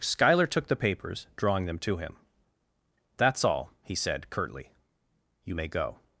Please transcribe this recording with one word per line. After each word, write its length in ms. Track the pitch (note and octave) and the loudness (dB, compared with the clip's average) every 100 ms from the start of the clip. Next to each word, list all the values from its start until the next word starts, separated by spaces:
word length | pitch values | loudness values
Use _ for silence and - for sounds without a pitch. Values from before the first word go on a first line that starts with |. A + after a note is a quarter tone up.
Schuyler 440 | - - B2+ F3 | -4 2 4 6
took 220 | E3 E3 - | 2 0 0
the 80 | |
papers, 520 | C3+ G#2 F#2 F2 F2+ - - | 0 2 0 -6 -10 -12 -2
drawing 280 | G#2 G2 | 2 2
them 140 | F2+ E2 | 0 -2
to 180 | - F2 | -4 -4
him. 200 | D#2+ - _ _ _ _ _ _ _ _ _ | -6 -12 _ _ _ _ _ _ _ _ _
"That's 300 | - B2 - | 2 2 4
all," 260 | A2 C#2 C2 _ | 2 2 -4 _
he 140 | - | -8
said, 340 | F2+ - C#2 - | -4 -2 -4 -4
curtly. 440 | - C2+ B1+ - _ _ _ _ _ _ _ | -6 -6 -8 -14 _ _ _ _ _ _ _
"You 100 | - | -6
may 120 | E2+ D#2+ | -4 -2
go." 320 | E2 C2+ - _ _ | -2 -4 -6 _ _